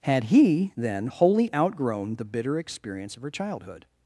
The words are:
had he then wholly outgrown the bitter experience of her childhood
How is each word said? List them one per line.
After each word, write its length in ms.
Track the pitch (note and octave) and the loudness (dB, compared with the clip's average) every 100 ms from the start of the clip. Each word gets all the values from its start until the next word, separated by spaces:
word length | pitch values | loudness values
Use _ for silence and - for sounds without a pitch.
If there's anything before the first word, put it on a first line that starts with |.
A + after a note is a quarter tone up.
had 240 | - C3+ | 2 0
he 460 | A2+ C4+ B3+ D#3 F#3+ | 6 6 6 4 0
then 320 | - A#2 G2 | -4 -4 -4
wholly 460 | A#2 - F3 G#3+ A#3 | -6 4 4 4 2
outgrown 640 | D3 F3 F3 B2+ G#2+ G2+ A2+ | 0 0 0 -4 -2 -4 -6
the 80 | |
bitter 340 | G#2+ A#2 A#2+ D#3 | -6 -6 -4 -6
experience 580 | E3 - G#2+ F#2+ G2+ A#2+ | -8 -12 -10 -10 -10 -12
of 60 | |
her 80 | C#3 | -12
childhood 560 | - G3+ D3 F#2 E2 - _ | -8 -8 -8 -12 -18 -20 _